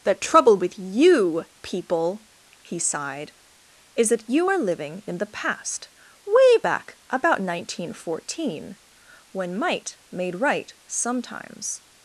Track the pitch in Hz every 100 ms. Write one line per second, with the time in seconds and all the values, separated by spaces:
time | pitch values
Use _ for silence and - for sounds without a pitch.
0 | - 196 - 320 262 196 180 - 185 208
1 | 339 320 180 160 - _ - 185 - 165
2 | 165 208 - _ _ _ - 170 - 151
3 | 139 139 147 _ _ _ _ _ _ -
4 | 226 226 - 277 359 392 208 165 147 180
5 | - 175 208 - 311 - - - - _
6 | - _ 403 453 523 466 175 147 - -
7 | _ 175 339 - 190 170 - - 175 214
8 | - 160 - - 302 151 - 196 _ _
9 | - - _ 190 180 185 339 208 - -
10 | _ 175 180 175 277 175 - - - -
11 | 233 247 - - - - - - _ _